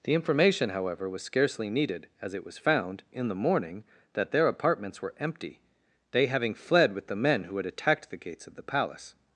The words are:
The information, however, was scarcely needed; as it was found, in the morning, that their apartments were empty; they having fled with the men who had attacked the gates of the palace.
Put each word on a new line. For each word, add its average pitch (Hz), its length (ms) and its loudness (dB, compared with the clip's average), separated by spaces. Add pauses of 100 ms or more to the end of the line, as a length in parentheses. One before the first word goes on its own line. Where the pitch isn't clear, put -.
The 131 100 0
information, 160 580 4
however, 95 360 -4
was 92 140 -6
scarcely 127 480 0
needed; 110 380 -2 (140)
as 101 120 -6
it 92 120 -8
was 90 120 -14
found, 101 540 0
in 123 160 -4
the 101 80 -2
morning, 107 480 -2 (300)
that 101 180 -2
their 156 160 2
apartments 107 540 -2
were 95 180 -8
empty; 147 420 -8 (480)
they 127 160 4
having 120 300 -2
fled 151 400 4
with 95 100 -6
the 104 100 -6
men 117 280 2
who 95 140 -6
had 92 100 -2
attacked - 420 0
the 92 80 -12
gates - 300 -14
of - 80 -20
the - 80 -16
palace. 113 500 -4 (220)